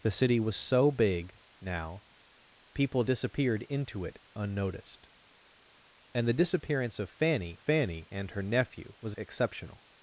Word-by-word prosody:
The 110 Hz, -, +2 dB
city 120 Hz, +2 st, +4 dB
was 110 Hz, -1 st, 0 dB
so 130 Hz, +3 st, +5 dB
big, 95 Hz, -8 st, +1 dB, 0.2 s
now, 90 Hz, 0 st, -6 dB, 0.7 s
people 135 Hz, -3 st, +2 dB
disappeared 125 Hz, -1 st, +1 dB
into 140 Hz, -9 st, -4 dB
it -, -, -8 dB, 0.2 s
unnoticed, 100 Hz, -3 st, -5 dB, 1.0 s
and 120 Hz, -1 st, +1 dB
the 115 Hz, -, +4 dB
disappearance 150 Hz, -, +1 dB
of 105 Hz, -3 st, -4 dB
Fanny 135 Hz, -, 0 dB
Fanny 110 Hz, -, +1 dB
and 100 Hz, -1 st, -6 dB
her 100 Hz, -2 st, -4 dB
nephew 120 Hz, +6 st, 0 dB
was 110 Hz, -3 st, -7 dB
exceptional. -, -, -4 dB
110 Hz, 130 wpm, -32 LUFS, 95-130 Hz, 1.0 s, so